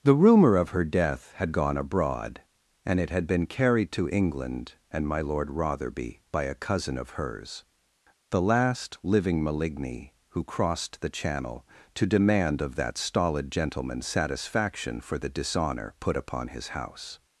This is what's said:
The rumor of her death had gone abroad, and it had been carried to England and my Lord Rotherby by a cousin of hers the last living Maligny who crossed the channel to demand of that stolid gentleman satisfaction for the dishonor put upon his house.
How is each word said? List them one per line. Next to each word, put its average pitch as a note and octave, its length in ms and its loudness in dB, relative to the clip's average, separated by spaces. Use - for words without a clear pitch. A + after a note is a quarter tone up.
The C#3 120 10
rumor F3+ 400 10
of F2 160 4
her F2 120 2
death D#2 520 0
had E2+ 160 -2
gone D2 260 0
abroad, C#2 640 -2
and F#2 120 2
it D#2+ 120 -2
had F2 160 -2
been F2 180 2
carried A#2+ 460 2
to F2 180 -2
England C2+ 640 -2
and D#2 180 -2
my D2+ 140 0
Lord D2 300 -2
Rotherby C#2 720 -4
by D2+ 140 -2
a C#2 100 -4
cousin E2+ 420 -4
of B1 140 -10
hers A#1+ 520 -8
the F#2+ 100 2
last A#2+ 600 0
living F2+ 400 2
Maligny C#2+ 720 -4
who - 140 -4
crossed - 580 -4
the D#2 80 -4
channel C2 580 -6
to A2 140 0
demand G2 540 4
of C#2 140 -4
that B1 220 -4
stolid D2 540 -2
gentleman C2 500 -4
satisfaction D2 1000 -4
for - 180 -6
the C#2 100 -4
dishonor C2+ 720 -4
put E2 180 -2
upon B1 300 -6
his A#1+ 220 -12
house. - 500 -10